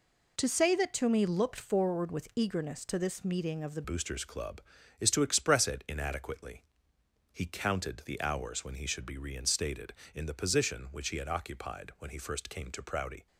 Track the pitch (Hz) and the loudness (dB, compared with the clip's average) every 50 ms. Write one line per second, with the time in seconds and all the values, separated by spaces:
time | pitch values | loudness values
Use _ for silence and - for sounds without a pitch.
0 | _ _ _ _ _ _ _ - - 247 - - 320 339 370 349 381 349 - - | _ _ _ _ _ _ _ 0 0 0 4 6 6 6 6 6 4 2 2 2
1 | 254 233 226 220 208 180 170 175 226 254 - - - - 214 190 190 185 180 170 | 4 4 6 6 6 4 4 4 2 2 0 -10 -2 2 4 4 4 4 2 0
2 | 175 170 170 156 - - _ 233 226 202 - 170 156 151 147 - - - - 180 | -2 -2 -2 -6 -6 -2 _ 0 0 2 2 -2 -2 -2 -6 -8 -4 -2 0 0
3 | 180 185 - - - 190 180 180 165 165 156 160 156 147 147 156 147 - 85 85 | 0 0 -2 -2 -2 0 0 0 0 -2 -2 -2 -4 -4 -6 -6 -4 -2 -2 -2
4 | - - 65 65 - - - 62 58 50 50 - _ _ - - - - - _ | -2 -2 -4 -6 -6 -8 -6 -6 -6 -6 -8 -12 _ _ -20 -20 -20 -20 -8 _
5 | 104 - - 151 147 135 - - - - 151 127 - - 69 69 - - 76 73 | 2 4 4 4 4 4 4 2 6 6 6 6 6 2 0 -4 -6 -6 -4 -2
6 | 71 73 69 69 - - - - - 64 - - _ _ _ _ _ _ _ _ | 0 0 -2 -2 -4 -6 -8 -8 -8 -14 -14 -14 _ _ _ _ _ _ _ _
7 | _ _ _ _ _ _ _ - 90 87 - - - 104 95 95 - - 64 - | _ _ _ _ _ _ _ -6 -4 -4 -4 -2 0 2 2 2 0 -4 -6 -8
8 | - - 67 - - 73 73 65 62 58 57 - - 67 67 65 73 69 - - | -8 -8 -4 -2 0 0 0 -2 -4 -4 -6 -6 -6 -6 -8 -6 -4 -4 -4 -4
9 | 64 64 67 67 69 71 67 64 65 - - - 85 73 67 - - - - - | -6 -8 -8 -8 -6 -6 -8 0 2 2 2 4 2 -2 -2 -4 -8 -14 -16 -18
10 | - - - 73 78 78 71 - 101 90 101 147 - - - 62 64 65 69 80 | -20 -12 -8 -4 -4 -4 -2 -2 0 4 4 4 4 4 -2 -4 -10 -10 -10 -6
11 | - - 82 71 67 76 82 - - - 69 65 - - 50 50 50 - - _ | -4 -4 -4 -4 -2 -2 -2 -2 -2 -6 -10 -8 -8 -8 -8 -8 -12 -16 -14 _
12 | - 73 71 67 - - 76 71 - - - - 69 64 - - - - - 76 | -12 -10 -10 -8 -6 -6 -6 -6 -6 -8 -10 -8 -8 -8 -10 -10 -8 -4 -2 -2
13 | 67 65 64 - _ _ _ | -2 -4 -8 -12 _ _ _